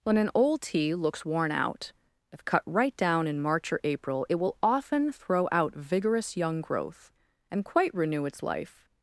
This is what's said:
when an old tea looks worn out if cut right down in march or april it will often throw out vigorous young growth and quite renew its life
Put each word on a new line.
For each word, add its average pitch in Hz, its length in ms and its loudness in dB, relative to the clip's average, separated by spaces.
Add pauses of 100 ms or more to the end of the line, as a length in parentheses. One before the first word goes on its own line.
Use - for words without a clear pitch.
when 214 140 4
an 214 160 2
old 285 280 4
tea 156 340 0
looks 160 320 -2
worn 160 260 0
out 135 400 -4 (400)
if - 140 -20
cut - 200 2
right 233 300 0
down 165 320 2
in 147 140 -2
march 151 320 0
or - 100 -2
april 139 460 -2
it 170 80 2
will 180 260 -2
often 277 480 2
throw 180 400 0
out 160 240 2
vigorous 190 640 -2
young 160 240 0
growth - 500 -6 (400)
and 196 140 -2
quite - 280 2
renew 151 320 0
its - 160 -8
life - 460 -6 (160)